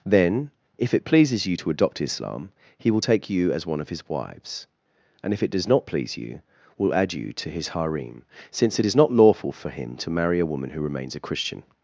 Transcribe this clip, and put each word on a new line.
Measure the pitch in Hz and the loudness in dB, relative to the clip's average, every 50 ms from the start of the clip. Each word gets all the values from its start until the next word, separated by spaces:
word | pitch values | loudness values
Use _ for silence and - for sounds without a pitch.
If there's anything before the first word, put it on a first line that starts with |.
| _ | _
Then, | 98 104 98 90 85 98 123 147 147 _ _ _ _ _ | 4 4 6 6 4 2 0 -4 -6 _ _ _ _ _
if | - 120 123 - | -4 -2 0 0
it | - - | 0 2
pleases | - 160 160 156 135 123 101 - | 4 6 6 6 6 2 -2 0
you | 95 90 | -2 -4
to | 85 - 85 | -2 -2 -4
adopt | 78 - 101 - - - | 0 0 0 0 0 -4
Islam, | 73 67 - - 53 50 52 64 80 98 _ _ _ _ _ | -6 -6 -6 -8 -8 -8 -8 -10 -12 -14 _ _ _ _ _
he | _ - 117 | _ 0 0
will | 107 110 | 0 2
take | - - 113 101 - - | 2 2 0 0 0 -2
you | 101 90 90 87 | 0 0 2 0
as | 65 82 82 | 0 -2 -4
one | 85 78 76 | -4 -6 -6
of | 76 - | -6 -8
his | 85 78 - | -10 -12 -8
wives, | _ 80 69 55 50 50 50 _ - - - - _ _ _ _ _ _ _ _ _ _ _ | _ -8 -6 -6 -10 -14 -18 _ -16 -16 -16 -16 _ _ _ _ _ _ _ _ _ _ _
and | - 98 | -4 -4
if | 104 - | -2 -2
it | 107 - | -2 -2
does | - 95 90 | -2 -4 2
not | 101 127 135 - | 2 2 2 2
please | - - 73 64 57 - | -2 -6 -4 -4 -6 -10
you, | - 57 57 62 78 _ _ _ _ _ _ _ | -12 -12 -12 -14 -16 _ _ _ _ _ _ _
will | - 101 95 | -2 -2 0
add | 67 90 98 92 85 | 2 0 0 -2 -4
you | 71 55 53 | -8 -8 -10
to | - - - 80 | -10 -10 -10 -8
his | 78 85 80 - | -8 -8 -8 -6
harem, | - 85 82 80 78 73 64 58 57 58 _ _ _ - - - | -6 -4 -4 -4 -4 -6 -8 -10 -14 -20 _ _ _ -20 -20 -14
since | - - 120 113 - - | -2 0 0 0 2 0
it | 110 | 0
is | 104 101 | 2 4
not | 135 156 - | 4 4 6
lawful | 127 113 110 110 95 - - 71 | 8 8 8 8 8 6 -4 -8
for | 69 - - 76 | -8 -8 -12 -10
him | 69 69 65 58 62 | -10 -8 -10 -10 -10
to | 62 - 82 | -10 -6 -4
marry | 82 85 85 85 87 87 | -2 0 0 2 2 0
a | 87 | 0
woman | 78 76 67 67 65 | -2 -2 -6 -6 -8
who | 71 78 | -6 -6
remains | 76 73 71 67 65 65 64 | -4 -4 -4 -6 -8 -8 -12
a | 71 | -12
Christian. | - - 78 67 - - - 50 - _ _ _ | -8 -8 -6 -6 -6 -8 -10 -12 -16 _ _ _